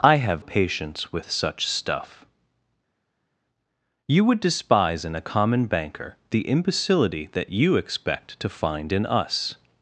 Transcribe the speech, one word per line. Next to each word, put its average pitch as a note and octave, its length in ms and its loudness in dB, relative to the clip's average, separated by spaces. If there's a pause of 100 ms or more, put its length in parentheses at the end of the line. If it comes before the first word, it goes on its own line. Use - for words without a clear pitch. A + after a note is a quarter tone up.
I D3+ 120 8
have G#2 280 0
patience - 720 -4
with - 180 -8
such - 360 -4
stuff. - 600 -6 (1800)
You F3 180 4
would A#3 160 4
despise F#2 640 2
in D#2+ 100 -4
a D#2+ 60 -4
common A2+ 460 2
banker E2 500 -4 (140)
the A2+ 100 2
imbecility C3 880 0
that - 200 -4
you C3+ 260 2
expect - 640 -6
to G#2 100 -6
find D#2 420 -4
in G2 140 0
us." - 520 -2 (240)